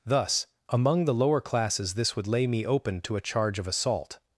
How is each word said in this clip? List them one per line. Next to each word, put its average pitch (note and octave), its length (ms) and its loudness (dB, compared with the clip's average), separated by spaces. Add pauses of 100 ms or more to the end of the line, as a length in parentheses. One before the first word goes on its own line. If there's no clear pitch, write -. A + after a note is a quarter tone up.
Thus: A#2+ 420 0 (220)
"Among C#3+ 360 4
the C#3 100 2
lower C#3 260 2
classes G#2 540 -2
this - 200 -2
would G2+ 120 -4
lay A#2 200 0
me A2+ 180 0
open A2 380 0
to G#2+ 140 -4
a G2 40 -2
charge G#2+ 380 -2
of F#2 80 -6
assault. F#2+ 520 -4 (180)